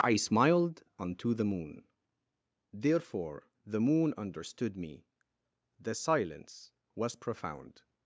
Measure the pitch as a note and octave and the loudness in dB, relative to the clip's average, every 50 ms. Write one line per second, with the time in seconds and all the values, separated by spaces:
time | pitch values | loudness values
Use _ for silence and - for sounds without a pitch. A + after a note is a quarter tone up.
0 | - B2 A2+ G2+ - - A2 A2 B2+ D3+ F3 F3 E3+ E3+ D#3+ - _ _ _ - | 6 6 4 4 4 4 6 6 8 8 6 6 4 2 -2 -8 _ _ _ -6
1 | G2 F2+ F2 - - A#2+ A#2 A2 G#2+ G#2 G2 F2+ D#2+ D2+ - - _ _ _ _ | -6 -6 -6 -2 -2 -2 0 2 0 0 0 -2 -4 -8 -12 -16 _ _ _ _
2 | _ _ _ _ _ _ _ _ _ _ _ _ _ _ - G#2 G#2+ D3 E3 E3 | _ _ _ _ _ _ _ _ _ _ _ _ _ _ -12 -2 0 2 2 2
3 | D#3+ - - G2+ E2+ D#2 D2 - _ _ _ _ _ G#2 G#2 G#2+ A2+ C3+ D#3 D#3+ | 0 -4 -6 -6 -4 -4 -8 -12 _ _ _ _ _ -4 0 2 2 4 4 4
4 | E3 D3+ - - G#2+ G2 E2 D#2+ E2+ - - - A#2+ A2 F#2+ F#2+ F2 D#2 C#2+ D2 | 2 0 0 -4 -8 -8 -6 -8 -10 -12 -6 -4 -4 -4 -4 -6 -8 -8 -10 -16
5 | _ _ _ _ _ _ _ _ _ _ _ _ _ _ _ _ A2+ A2+ A2 - | _ _ _ _ _ _ _ _ _ _ _ _ _ _ _ _ -8 -8 -6 -4
6 | - E3 D#3+ C#3+ G2+ E2 D2+ D2+ - - - - - - _ _ _ _ _ - | 0 0 2 2 0 -2 -6 -12 -16 -18 -20 -20 -20 -20 _ _ _ _ _ -4
7 | A2+ A#2 - _ - B2 A2+ - - E2 D2+ C2+ C2 - _ - _ _ _ _ | -4 -4 -4 _ -8 -8 -6 -6 -8 -10 -10 -10 -16 -18 _ -20 _ _ _ _
8 | _ | _